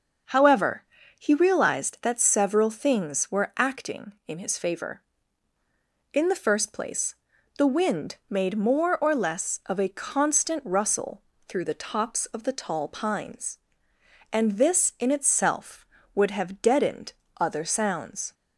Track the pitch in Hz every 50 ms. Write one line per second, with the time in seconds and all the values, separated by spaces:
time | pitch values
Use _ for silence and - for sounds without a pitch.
0 | _ _ _ _ _ - - 262 285 285 277 208 170 127 110 - _ _ _ -
1 | - - _ _ - - 294 294 349 381 381 320 208 156 135 135 135 - - _
2 | - 233 240 - - - - 214 202 190 208 214 220 226 220 - - 285 262 214
3 | 175 147 - - - - 196 196 202 - _ - 240 269 262 - - - - -
4 | - 208 - _ _ - 156 170 202 - - - - 175 170 165 - - - -
5 | _ _ _ _ _ _ _ _ _ _ _ _ _ _ _ _ _ _ _ _
6 | _ _ - 277 320 359 381 - - 233 208 214 - - - - - - - -
7 | - - - _ _ _ _ _ _ _ _ - 285 277 247 320 370 349 214 156
8 | - - - _ _ _ 202 196 190 185 202 214 196 226 269 302 330 349 349 -
9 | - 302 311 262 190 160 160 196 - - - - _ - 190 190 196 190 _ -
10 | - - - 277 294 302 302 - - - 320 311 - 202 180 196 214 214 - -
11 | - - - - _ _ _ _ _ - - 190 170 - 151 _ - - - 214
12 | 214 240 - - - - - 220 214 262 262 - - - 165 160 143 - - -
13 | - 214 208 170 143 - - _ - - - _ _ _ _ _ _ _ _ _
14 | _ _ _ _ _ _ - 220 226 220 196 196 262 330 359 349 - - - _
15 | 240 254 285 285 - - - - 196 170 - - - - - - _ _ _ _
16 | _ _ _ 190 202 196 202 208 185 175 196 - - 226 262 294 240 160 - -
17 | - - _ _ _ _ _ - 175 - - 151 156 - - - 214 208 180 156
18 | 117 - - - - - _ _ _ _ _